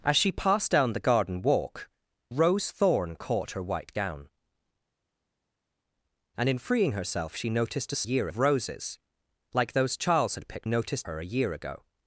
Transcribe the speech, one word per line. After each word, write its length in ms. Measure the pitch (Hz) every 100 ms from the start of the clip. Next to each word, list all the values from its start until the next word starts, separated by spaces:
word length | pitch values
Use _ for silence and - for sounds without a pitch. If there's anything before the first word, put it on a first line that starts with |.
As 140 | - 147
she 140 | 196
passed 400 | - 196 202 -
down 220 | 160 123
the 120 | 104
garden 380 | - 117 95 92
walk, 460 | 110 120 69 - - _ _ _ _
rose 420 | 127 165 202 -
thorn 460 | - 196 120 87 82
caught 360 | - 113 -
her 100 | 98
white 320 | 90 85 -
gown, 380 | - 98 73 71 _ _ _ _ _ _ _ _ _ _ _ _ _ _ _ _ _ _ _ _ -
and 100 | 127
in 120 | 127
freeing 320 | - 247 175
herself 440 | 101 90 90 82 -
she 140 | 113
noticed 420 | 113 113 135 -
a 100 | 139
year 260 | 104 131 92
of 120 | 98
roses 600 | 139 139 - 71 - - _ _ _ _ _
like 200 | 127 123
those 240 | 135 131 -
Charles 380 | - 165 117
had 140 | - -
picked 200 | - 113
noticed 420 | 117 - 139
her 180 | - 78
a 60 | 87
year 260 | 123 113
ago. 320 | 76 71 - _ _